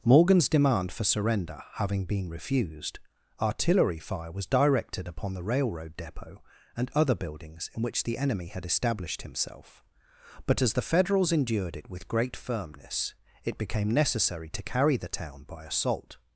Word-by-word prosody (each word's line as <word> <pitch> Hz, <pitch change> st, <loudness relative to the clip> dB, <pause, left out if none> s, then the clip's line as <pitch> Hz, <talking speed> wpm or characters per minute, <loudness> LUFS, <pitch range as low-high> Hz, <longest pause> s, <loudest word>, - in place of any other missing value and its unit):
Morgan's 165 Hz, +5 st, +8 dB
demand 130 Hz, -12 st, +2 dB
for 115 Hz, -, -5 dB
surrender 100 Hz, -7 st, +2 dB
having 100 Hz, -1 st, -3 dB
been 95 Hz, -1 st, -3 dB
refused, 85 Hz, -, -3 dB, 0.4 s
artillery 110 Hz, -, +2 dB
fire 85 Hz, 0 st, -8 dB
was 95 Hz, +1 st, -4 dB
directed 135 Hz, -10 st, +1 dB
upon 85 Hz, +3 st, -7 dB
the 90 Hz, -, -8 dB
railroad 100 Hz, -, -3 dB
depot -, -, -13 dB, 0.3 s
and 125 Hz, +1 st, -3 dB
other 150 Hz, -4 st, +4 dB
buildings 80 Hz, -3 st, -8 dB
in 115 Hz, -, -4 dB
which 120 Hz, -, 0 dB
the 115 Hz, 0 st, -4 dB
enemy 120 Hz, -10 st, -2 dB
had 95 Hz, -1 st, -10 dB
established 95 Hz, -1 st, +1 dB
himself; -, -, -5 dB, 0.6 s
but, -, -, +3 dB
as 125 Hz, -5 st, +5 dB
the 125 Hz, -, 0 dB
Federals 185 Hz, +2 st, +3 dB
endured 115 Hz, -, -1 dB
it 75 Hz, -, -15 dB
with 90 Hz, -1 st, -12 dB
great 115 Hz, +2 st, -1 dB
firmness, 90 Hz, -, -3 dB, 0.3 s
it -, -, -5 dB
became 105 Hz, 0 st, -2 dB
necessary 110 Hz, -, +4 dB
to -, -, -7 dB
carry 135 Hz, +2 st, +2 dB
the 90 Hz, -, -9 dB
town 75 Hz, -5 st, -7 dB
by 80 Hz, +1 st, -14 dB
assault. 80 Hz, -, +1 dB
105 Hz, 160 wpm, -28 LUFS, 85-130 Hz, 0.6 s, Morgan's